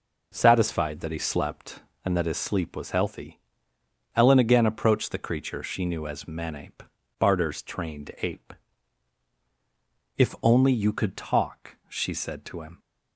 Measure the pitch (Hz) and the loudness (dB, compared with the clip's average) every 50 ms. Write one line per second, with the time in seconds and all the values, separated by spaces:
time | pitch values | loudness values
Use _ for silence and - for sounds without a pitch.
0 | _ _ _ _ _ _ - - - 117 120 120 107 - - - 80 76 78 78 | _ _ _ _ _ _ -6 4 6 6 6 6 4 0 0 -2 -4 -4 -4 -8
1 | 85 80 80 78 - - - 87 76 76 76 _ _ - - - _ _ _ _ | -6 -6 -6 -4 -6 -2 -2 -2 -2 -2 -6 _ _ -18 -18 -18 _ _ _ _
2 | _ 92 90 87 82 85 78 - - - 104 98 87 - - - 73 - - 92 | _ -2 0 0 0 0 -2 -4 -4 -2 0 -2 -2 -2 -6 -10 -8 -4 -2 -2
3 | 98 104 - - 76 - - _ _ _ _ _ _ _ _ _ _ _ _ _ | -2 -2 -4 -12 -14 -16 -18 _ _ _ _ _ _ _ _ _ _ _ _ _
4 | _ _ _ 120 117 131 139 131 120 113 123 120 117 110 110 - - 113 107 104 | _ _ _ 4 6 6 6 6 6 6 4 4 4 2 0 2 2 2 2 2
5 | - - - - - - 85 78 76 - - 73 71 - - - 92 87 85 80 | 0 -8 -8 -8 -6 -6 -6 -6 -6 -8 -10 -10 -10 -8 -6 -4 -2 -2 -2 -4
6 | 78 76 73 - - - 80 82 82 82 76 73 73 76 _ - - _ _ _ | -4 -6 -8 -8 -10 -10 -8 -6 -6 -6 -8 -10 -14 -16 _ -20 -20 _ _ _
7 | _ _ _ _ 117 101 98 90 85 78 78 - - - - - 85 80 76 73 | _ _ _ _ 2 2 2 2 0 -2 -4 -8 -12 -10 -8 -6 -6 -6 -6 -10
8 | 73 - - - - 90 - - _ _ - _ _ _ _ _ _ _ _ _ | -12 -12 -8 -6 -6 -6 -6 -8 _ _ -20 _ _ _ _ _ _ _ _ _
9 | _ _ _ _ _ _ _ _ _ _ _ _ _ _ _ _ _ _ _ _ | _ _ _ _ _ _ _ _ _ _ _ _ _ _ _ _ _ _ _ _
10 | _ _ _ - 127 - - - - 117 117 127 131 135 131 113 101 107 107 - | _ _ _ 2 2 2 2 0 4 4 6 6 6 4 2 2 2 0 2 0
11 | 113 95 - - - - - 117 - - - _ _ - - _ _ _ - - | -2 -2 -2 -8 -6 0 2 2 2 0 -6 _ _ -20 -20 _ _ _ -8 -8
12 | - - - - - - 78 71 _ - - 85 78 78 87 _ _ _ _ _ | -6 -6 -6 -6 -6 -8 -8 -10 _ -12 -10 -10 -10 -12 -16 _ _ _ _ _
13 | _ _ _ | _ _ _